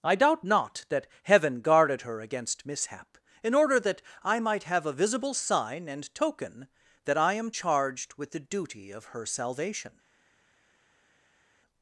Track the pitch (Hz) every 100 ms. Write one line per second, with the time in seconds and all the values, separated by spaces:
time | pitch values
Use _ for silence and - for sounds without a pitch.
0 | 160 190 277 320 185 208 110 - - 143
1 | - - - 196 151 123 151 160 156 131
2 | 120 113 110 123 117 - 139 147 - 95
3 | - _ _ _ 226 269 302 254 202 175
4 | - - 185 233 226 208 151 175 156 135
5 | 208 247 277 262 - 180 110 147 165 139
6 | 143 - 311 294 170 117 131 _ _ _
7 | - 143 165 208 226 - 180 147 135 127
8 | - - 143 165 139 202 156 107 98 104
9 | - 120 107 - 120 127 180 208 - _
10 | _ _ _ _ _ _ _ _ _ _
11 | _ _ _ _ _ _ _ _